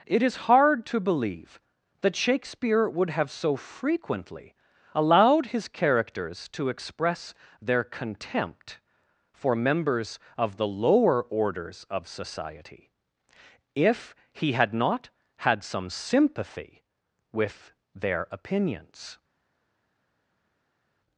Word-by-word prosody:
It 230 - +2
is 255 -3 0
hard 260 0 +7
to 230 - -1
believe 120 - -3 0.4
that 195 -2 +2
Shakespeare 245 -3 +1
would 180 0 0
have 155 -2 0
so 150 -1 -1
frequently 295 - -5 0.4
allowed 205 - +7
his 225 -3 -4
characters - - -1
to 140 -6 -3
express 170 +7 -4 0.3
their 120 +2 +1
contempt 115 -4 -7 0.5
for 130 -3 0
members 125 -2 0 0.2
of 110 -4 -2
the 105 0 -1
lower 120 - +4
orders 110 -4 -4
of - - -5
society - - -11 0.9
if - - +2 0.2
he 145 -5 -1
had 115 -2 +3
not 115 +2 0 0.3
had - - +2
some 90 -1 -6
sympathy 285 - -1 0.5
with - - -4 0.2
their - - -3
opinions. 195 -5 -5
160 Hz, 100 wpm, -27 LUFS, -, 0.9 s, hard